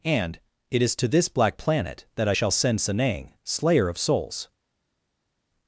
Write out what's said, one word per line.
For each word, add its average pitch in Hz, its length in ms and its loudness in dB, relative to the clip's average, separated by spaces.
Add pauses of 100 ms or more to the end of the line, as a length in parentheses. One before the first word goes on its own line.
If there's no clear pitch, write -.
And, 104 360 -2 (320)
it 123 100 2
is 120 140 2
to 127 120 -2
this 160 220 2
black 110 280 2
planet 127 580 -4
that 107 120 0
I 101 60 2
shall 101 220 2
send 117 260 0
Sanang, 98 560 -2 (100)
Slayer 147 440 2
of 87 100 -4
Souls. 92 500 -2 (1200)